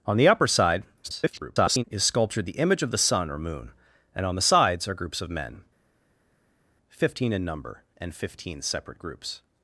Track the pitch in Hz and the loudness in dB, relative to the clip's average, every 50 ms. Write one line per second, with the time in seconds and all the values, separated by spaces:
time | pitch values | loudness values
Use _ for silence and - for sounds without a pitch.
0 | _ - 104 110 135 180 226 - 160 - - - 98 85 85 92 - _ _ _ | _ 2 4 6 6 6 6 6 4 2 4 4 4 4 4 0 -2 _ _ _
1 | _ - - - - 160 - - 73 64 - - 95 85 - 127 120 - - 98 | _ -14 -6 -2 -2 -2 -2 -4 -12 -2 2 2 4 4 4 0 -2 -4 -4 -2
2 | - - - 123 113 107 - 113 92 92 - 120 151 180 196 180 156 120 110 104 | -2 0 2 2 0 2 0 -4 -4 -4 -2 -2 2 2 2 0 0 -2 0 0
3 | - - 120 95 87 78 71 76 80 82 80 67 58 57 - _ _ _ _ _ | 2 2 2 0 0 -2 -4 -4 -4 -4 -6 -6 -10 -14 -18 _ _ _ _ _
4 | _ _ _ 92 95 92 90 92 92 - 185 175 135 95 90 87 - 101 95 - | _ _ _ -4 -2 -2 0 0 2 4 6 6 6 4 2 -2 -4 -6 -6 -6
5 | 87 82 - - 95 80 85 78 69 58 62 92 - _ _ _ _ _ _ _ | -6 -6 -6 -8 -8 -6 -6 -6 -6 -8 -12 -16 -20 _ _ _ _ _ _ _
6 | _ _ _ _ _ _ _ _ _ _ _ _ _ _ _ _ _ _ - - | _ _ _ _ _ _ _ _ _ _ _ _ _ _ _ _ _ _ -2 0
7 | 165 147 - - 131 117 107 95 92 85 80 76 60 58 52 - _ _ _ _ | 0 0 0 0 0 0 0 0 -2 -2 -4 -6 -8 -12 -14 -14 _ _ _ _
8 | 90 90 82 - - 90 - - - 90 80 73 - - - 73 - - 60 _ | -10 -10 -6 -6 -8 -8 -8 -10 -12 -12 -10 -8 -6 -6 -6 -6 -8 -10 -16 _
9 | - 82 65 _ - - - - _ _ _ _ | -12 -12 -12 _ -12 -12 -12 -12 _ _ _ _